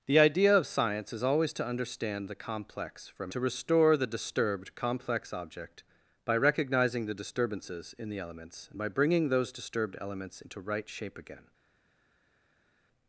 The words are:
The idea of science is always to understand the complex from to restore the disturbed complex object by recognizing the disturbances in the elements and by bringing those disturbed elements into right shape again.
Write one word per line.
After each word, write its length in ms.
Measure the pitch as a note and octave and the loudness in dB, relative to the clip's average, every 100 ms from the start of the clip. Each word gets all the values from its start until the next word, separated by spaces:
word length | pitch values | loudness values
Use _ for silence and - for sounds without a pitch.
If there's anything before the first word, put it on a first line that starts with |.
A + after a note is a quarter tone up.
| - | 6
The 100 | D3 | 6
idea 380 | D#3 D3 G3 | 8 6 6
of 100 | G3+ | 6
science 480 | C#3 - A2+ G#2 G#2 | 4 0 2 0 -4
is 100 | A2+ | -2
always 300 | B2 D3+ D#3+ | 2 2 0
to 120 | - | -2
understand 640 | B2 B2 A#2+ - A2 G#2 G2 | -4 -2 -4 -4 -4 -4 -6
the 80 | |
complex 720 | G#2 - A2 G#2 - E2+ - - | -8 -6 -6 -6 -8 -8 -10 -20
from 240 | - F#2 | -10 -6
to 80 | B2 | -2
restore 580 | B2+ - - E3 D#3 D3+ | -2 -4 2 6 6 4
the 80 | |
disturbed 720 | B2+ G#2+ - - A2 G2 F#2 | 2 -4 -4 0 0 -2 -8
complex 580 | - A#2+ B2 - A#2 - | -6 -4 -2 -2 -4 -4
object 500 | F#2+ E2 - E2+ - _ _ _ _ | -8 -8 -10 -12 -16 _ _ _ _
by 120 | - A2+ | -2 4
recognizing 720 | C#3 D3 C3+ C3 B2 A#2+ G#2+ | 4 2 0 2 2 0 -4
the 80 | |
disturbances 800 | G2 G2 - A#2+ G2+ - F2 E2 - | -4 -6 -2 -2 -2 -6 -10 -10 -10
in 120 | A2 | -6
the 100 | G2+ | -6
elements 500 | E2+ E2 E2 - - | -6 -10 -14 -16 -14
and 80 | G2 | -6
by 120 | G#2 | -2
bringing 400 | F#2+ C#3+ E3+ D3+ | 2 4 4 4
those 240 | B2+ A#2+ | 2 0
disturbed 420 | - - A#2 G#2+ - | -6 -6 -2 -2 -4
elements 400 | G2+ G2 F#2+ - | -8 -6 -8 -12
into 180 | - G#2 | -14 -10
right 300 | F#2+ G#2 G#2+ | -4 -6 -6
shape 280 | - G2+ - | -10 -10 -10
again. 300 | D#2 C#2+ - _ _ _ _ _ _ _ _ _ _ _ _ _ _ _ | -14 -16 -18 _ _ _ _ _ _ _ _ _ _ _ _ _ _ _